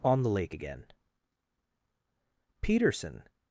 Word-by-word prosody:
ON 130 0 +5
THE 120 - +2
LAKE 95 -6 -2
AGAIN. 75 -3 -11 1.8
"Peterson!" 220 +2 +1
115 Hz, 85 wpm, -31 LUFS, -, 1.8 s, ON